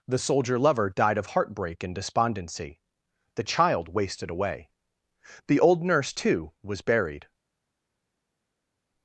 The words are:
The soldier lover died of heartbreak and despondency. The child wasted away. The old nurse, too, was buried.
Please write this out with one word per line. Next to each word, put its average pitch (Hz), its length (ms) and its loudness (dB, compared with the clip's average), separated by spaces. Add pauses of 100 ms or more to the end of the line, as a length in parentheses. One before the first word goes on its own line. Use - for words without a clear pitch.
The 123 120 0
soldier 127 400 0
lover 117 300 2
died 107 280 2
of 104 100 -4
heartbreak 101 560 -4
and 90 120 -8
despondency. 92 840 -4 (540)
The 117 80 -4
child 110 460 0
wasted 92 400 -4
away. 87 400 -6 (760)
The 147 120 4
old 170 240 6
nurse, 170 300 0
too, 90 400 -2 (100)
was 98 200 -8
buried. 90 480 -2 (1800)